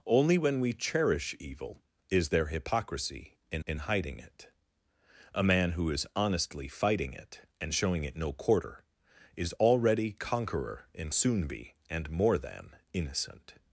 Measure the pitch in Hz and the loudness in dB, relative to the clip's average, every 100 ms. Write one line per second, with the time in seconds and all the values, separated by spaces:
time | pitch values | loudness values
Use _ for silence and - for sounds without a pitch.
0 | - 120 151 180 151 135 123 120 - 160 | 6 6 6 4 4 2 0 -2 -2 2
1 | 143 76 - - 71 65 62 - _ _ | 2 2 -2 -10 -10 -8 -10 -12 _ _
2 | _ 92 82 87 76 80 - 117 80 - | _ 0 4 2 2 -4 -2 -2 -2 -8
3 | - 67 - _ _ 80 - 76 87 104 | -8 -10 -16 _ _ -8 -6 -6 -2 -2
4 | 73 57 - - - _ _ _ _ _ | -2 -10 -16 -20 -20 _ _ _ _ _
5 | _ - - - 95 92 87 82 82 71 | _ -20 -6 2 4 4 2 0 -2 -2
6 | - 98 104 87 - 76 67 - 101 104 | -4 0 0 0 -2 -8 -12 -2 0 0
7 | 69 64 - - - _ 80 - 98 87 | -2 -8 -16 -20 -20 _ -6 -2 0 0
8 | 73 78 78 - - 101 - - _ _ | -4 -4 -6 -2 2 2 2 -14 _ _
9 | _ - - - 87 - 113 123 113 110 | _ -20 -20 -6 -6 4 4 6 4 2
10 | 110 104 - 120 110 78 58 52 - - | 0 -6 -4 -2 -2 -4 -6 -10 -16 -10
11 | 80 - 127 110 76 58 58 _ _ 82 | -4 0 2 2 -2 -6 -12 _ _ -6
12 | 76 80 110 92 58 50 50 - _ 92 | -4 2 2 2 -2 -12 -16 -20 _ -4
13 | 73 69 - - - - _ | -4 -6 -8 -12 -20 -20 _